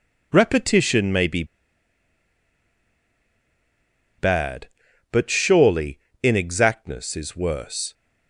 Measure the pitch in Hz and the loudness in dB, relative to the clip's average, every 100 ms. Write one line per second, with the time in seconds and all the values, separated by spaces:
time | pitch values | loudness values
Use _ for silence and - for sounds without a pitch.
0 | _ _ _ 160 226 262 - 123 - 117 | _ _ _ 2 4 0 2 0 2 0
1 | 98 92 90 87 80 _ _ _ _ _ | 0 0 0 -2 -8 _ _ _ _ _
2 | _ _ _ _ _ _ _ _ _ _ | _ _ _ _ _ _ _ _ _ _
3 | _ _ _ _ _ _ _ _ _ _ | _ _ _ _ _ _ _ _ _ _
4 | _ _ 92 87 71 64 - _ _ _ | _ _ -2 0 -4 -10 -18 _ _ _
5 | _ 156 143 - - 185 123 82 73 - | _ -2 -2 -4 2 6 6 4 -6 -12
6 | _ _ 127 107 85 87 113 - - 64 | _ _ 0 0 -2 0 0 0 -12 -12
7 | - - 73 85 87 73 57 - - _ | -10 -10 -10 -6 -4 -4 -8 -12 -12 _
8 | _ _ | _ _